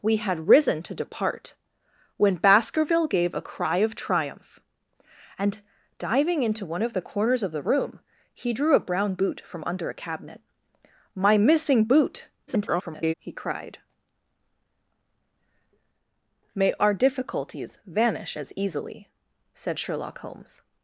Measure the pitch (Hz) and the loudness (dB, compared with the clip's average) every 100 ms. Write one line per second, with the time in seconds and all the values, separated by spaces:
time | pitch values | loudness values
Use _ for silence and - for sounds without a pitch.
0 | 214 220 214 165 160 269 285 160 - 160 | 0 0 -2 -4 6 6 6 -2 -6 -8
1 | 147 - 190 - - _ _ _ _ _ | -8 -4 -4 -4 -14 _ _ _ _ _
2 | _ _ 202 180 202 208 226 311 311 339 | _ _ 2 4 6 6 4 -2 0 0
3 | 320 180 175 160 - - 165 175 220 220 | 2 0 0 -4 -10 -6 -2 0 0 -4
4 | - 180 143 - - - _ _ _ _ | -2 -2 -2 -10 -20 -20 _ _ _ _
5 | _ - - - 202 - _ _ _ _ | _ -20 -20 -2 -2 -2 _ _ _ _
6 | 165 247 302 339 233 214 165 170 226 208 | 0 2 2 2 0 -2 -4 -2 -2 -4
7 | - 208 220 254 196 156 165 269 143 - | -4 -2 0 0 -2 -4 0 0 -2 -8
8 | _ _ _ _ 240 233 302 262 - 180 | _ _ _ _ -4 0 4 2 2 -2
9 | 208 180 190 - - 165 165 180 156 - | -2 0 -2 -2 -10 -8 -6 -4 -6 -8
10 | - 160 151 - _ _ _ _ _ _ | -8 -8 -10 -18 _ _ _ _ _ _
11 | _ - 196 214 220 311 - 247 220 294 | _ 0 2 6 6 4 4 4 6 4
12 | 254 - - _ - 220 - 165 170 156 | 4 -4 -14 _ -4 -4 0 -4 -4 -2
13 | 160 160 - 165 170 156 - - _ _ | -2 -2 -8 -8 -6 -6 -8 -16 _ _
14 | _ _ _ _ _ _ _ _ _ _ | _ _ _ _ _ _ _ _ _ _
15 | _ _ _ _ _ _ _ _ _ _ | _ _ _ _ _ _ _ _ _ _
16 | _ _ _ _ _ 196 196 - 208 202 | _ _ _ _ _ 0 0 4 2 4
17 | 262 269 - 160 143 147 120 - - 170 | 2 2 -6 -6 -6 -8 -10 -10 -6 0
18 | 233 151 170 160 139 - 196 147 - - | 0 -2 -6 -8 -8 -4 -4 -4 -8 -12
19 | - _ _ _ _ - - 160 - 151 | -20 _ _ _ _ -8 -6 -4 -4 -6
20 | 120 - - - - - _ _ | -6 -10 -14 -12 -14 -16 _ _